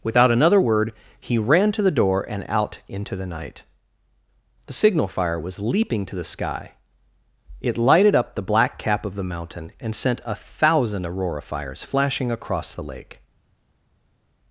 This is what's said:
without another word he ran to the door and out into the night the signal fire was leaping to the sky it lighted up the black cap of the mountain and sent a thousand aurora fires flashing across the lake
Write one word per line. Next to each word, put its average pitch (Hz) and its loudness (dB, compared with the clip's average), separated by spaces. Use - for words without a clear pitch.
without 123 6
another 160 6
word 110 2
he 117 0
ran 170 4
to 208 -2
the 190 4
door 98 2
and 101 -4
out 107 -2
into 101 -6
the 92 -6
night 82 -10
the 135 -10
signal 180 2
fire 85 -2
was 87 -8
leaping 120 0
to - -10
the 87 -4
sky - -6
it 120 -2
lighted 165 4
up 123 0
the 104 -4
black 107 0
cap 107 -2
of 98 -6
the 98 -4
mountain 85 -8
and 110 -4
sent 123 -2
a 110 -4
thousand 120 0
aurora 87 -2
fires 71 -8
flashing 135 -2
across 95 -4
the 80 -8
lake - -12